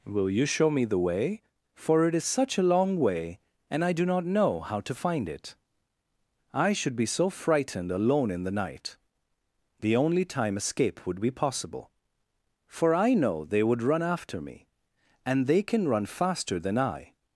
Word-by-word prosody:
will 100 -1 -1
you 110 +9 +2
show 155 +2 +3
me 135 -5 +1
the 110 - -1
way, 90 - -1 0.3
for 160 +1 +3
it 170 - 0
is 165 - 0
such 265 -3 +1
a 195 - +3
long 185 +1 +3
way 85 - -1 0.3
and 150 +4 -1
I 180 - +2
do 175 +1 0
not 180 -1 0
know 190 - +2
how 105 +5 -5
to 135 - -6
find 165 +4 -3
it? - - -12 1.0
I 195 +4 +2
should 145 -9 -2
be 115 -1 0
so 170 - +1
frightened, 135 - -1
alone 115 +9 +2
in 90 -1 -5
the 95 - -4
night" 100 -3 -6 0.8
(the 110 +2 +1
only 165 +8 +3
time 105 - -2
escape 100 - -2
would 90 +1 -5
be 120 +3 +1
possible), 135 -1 -4 0.8
"for 165 0 +2
I 215 +9 +4
know 80 - +1
they 105 +7 +1
would 120 +1 +2
run 150 +7 +2
after 170 - -4
me, 70 - -15 0.6
and 130 0 +1
they 175 +8 +4
can 210 -4 0
run 105 -6 +1
faster 180 - -2
than 95 +6 -3
I!" 135 0 -3
135 Hz, 185 wpm, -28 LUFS, -, 1.0 s, I